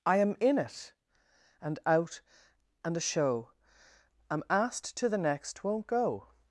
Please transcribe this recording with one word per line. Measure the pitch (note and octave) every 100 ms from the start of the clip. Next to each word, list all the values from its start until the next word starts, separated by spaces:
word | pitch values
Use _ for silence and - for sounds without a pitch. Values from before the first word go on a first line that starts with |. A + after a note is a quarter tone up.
I | - G3
am | G3+ -
in | B3+ C#4
it! | A#2+ - - _ _ _ _ _ _ _
and | D3+ D#3
out, | - E3 E3 - _ - _ _ _ _
and | E3 E3+
a |
show! | - E3+ C#3 A#2+ A2+ _ _ _ - - _ _ _
Am | D3+ -
asked | G3 A#3+ - - -
to | A#3+
the | G#3
next, | D#3 C#3+ - -
won't | G3 G#3+ -
go! | A#3 A3 G2+ - _ _